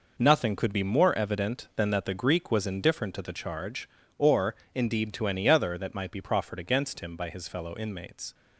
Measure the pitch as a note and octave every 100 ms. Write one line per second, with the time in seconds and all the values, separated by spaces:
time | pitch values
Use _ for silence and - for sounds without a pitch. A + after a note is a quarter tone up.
0 | _ - B2 D3+ A2+ G2+ A2+ G2 G2 A#2+
1 | F3+ - G2+ G#2 G2+ B2+ - - G#2 G2+
2 | F#2+ F#2 B2 E3+ - A2 G2 F#2+ D#3 -
3 | G#2 F#2+ F#2+ F2+ F#2 D#2+ F#2+ C3 - _
4 | _ - D3+ B2 F#2+ - - C3 A#2 A2
5 | A2 - G#2+ F#2+ G#2 D#3 F#2 F2 F#2+ G2
6 | F#2 F#2+ - G#2+ - F#2 F2 C3 C#3+ -
7 | E2+ E2+ F2 F#2+ - F2+ E2 - A2 F#2
8 | - - - _ _